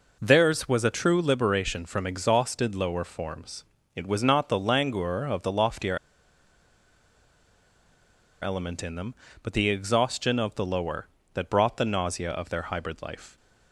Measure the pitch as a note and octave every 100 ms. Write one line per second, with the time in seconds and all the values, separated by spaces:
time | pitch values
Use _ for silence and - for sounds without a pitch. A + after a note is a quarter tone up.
0 | _ _ G#2+ D3 E3 D#3 - A#2+ A2 -
1 | E3+ F3 D#3+ B2+ A2 G2 F#2 - E2 G2+
2 | F#2 F#2 A2+ A#2 B2 - A#2+ G2 F#2 F2
3 | E2+ - D#2+ D#2 - - _ _ _ -
4 | F2+ G#2 B2+ C#3+ - G2+ G2 B2+ C#3+ G#2
5 | F2 F2+ C#3+ F#2+ F#2+ G2+ A2 - G2 F#2
6 | _ _ _ _ _ _ _ _ _ _
7 | _ _ _ _ _ _ _ _ _ _
8 | _ _ _ _ F#2+ F#2+ F2 F2 F2 E2
9 | G2+ - - - - A2+ G#2 G2+ G2 A#2
10 | B2 - B2 A#2+ G#2+ - F#2 F#2 E2 D2+
11 | - _ _ - F2 G2+ A2+ - A2+ G2+
12 | F2+ - E2+ E2 F2 E2+ - F2 D#2+ D#2
13 | - - - _ _ _ _